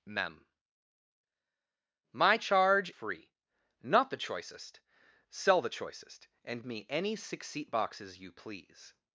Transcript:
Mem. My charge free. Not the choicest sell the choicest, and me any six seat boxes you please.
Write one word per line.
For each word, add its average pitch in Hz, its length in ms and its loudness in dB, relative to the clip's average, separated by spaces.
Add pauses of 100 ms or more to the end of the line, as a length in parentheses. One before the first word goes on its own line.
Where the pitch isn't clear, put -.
Mem. 90 420 -6 (1600)
My 180 260 4
charge 190 540 4
free. 101 420 -10 (520)
Not 180 260 4
the 131 80 -6
choicest - 640 -10 (520)
sell 185 280 6
the 117 80 -2
choicest, - 580 -10 (160)
and 117 220 -8
me 117 240 -8
any 196 280 -2
six - 320 -10
seat 147 200 -8
boxes 98 520 -4
you 92 100 -14
please. - 640 -16 (220)